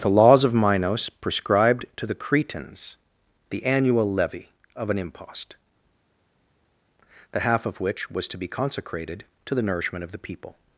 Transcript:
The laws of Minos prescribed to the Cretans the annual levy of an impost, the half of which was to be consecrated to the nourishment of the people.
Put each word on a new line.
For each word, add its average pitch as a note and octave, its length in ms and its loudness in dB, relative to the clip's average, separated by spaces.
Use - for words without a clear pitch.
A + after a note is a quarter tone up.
The G#2+ 80 0
laws A#2 340 8
of B2+ 80 2
Minos G2+ 580 0
prescribed A#2 760 0
to A#2 100 -8
the G2+ 80 -4
Cretans - 840 -6
the G2+ 120 -8
annual B2+ 480 2
levy F2+ 380 -2
of A2+ 140 -6
an G2+ 80 0
impost, - 600 -12
the G2+ 80 -2
half A#2 260 0
of G2+ 120 -6
which - 320 -4
was F2+ 180 -6
to - 100 -12
be F2+ 100 -8
consecrated F#2+ 760 -8
to - 100 -4
the B2 80 0
nourishment F2+ 400 -4
of E2+ 100 -12
the - 60 -14
people. - 380 -14